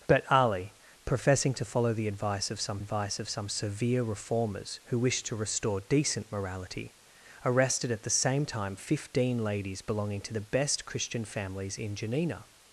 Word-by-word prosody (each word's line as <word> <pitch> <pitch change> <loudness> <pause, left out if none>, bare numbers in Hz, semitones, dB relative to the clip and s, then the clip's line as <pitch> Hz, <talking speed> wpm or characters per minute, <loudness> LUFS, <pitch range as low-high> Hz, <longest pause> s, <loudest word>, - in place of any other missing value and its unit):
But 135 - +6
Ali, 110 -7 +5 0.3
professing 140 0 +4
to - - -3
follow 120 -2 +2
the 110 -1 -2
advice 100 0 -1
of 110 -1 -5
some 105 -2 -2
advice 105 +1 -3
of 115 - -6
some 105 -3 -4
severe 115 +4 0
reformers 110 -1 -3
who 130 -2 0
wished 125 0 +2
to 120 - -3
restore 110 -1 0
decent 115 0 +2
morality, 95 -1 -7 0.5
arrested 130 0 +4
at 115 -3 -2
the 120 - -6
same 140 +3 +5
time 100 -8 -4
fifteen 125 +1 0
ladies 100 -3 -3
belonging 105 -1 -3
to - - -8
the 110 - -2
best 130 +8 +1
Christian 125 -3 -3
families 95 -2 -6
in 110 -2 -5
Janina. 125 +10 -2
110 Hz, 165 wpm, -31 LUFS, 100-125 Hz, 0.5 s, But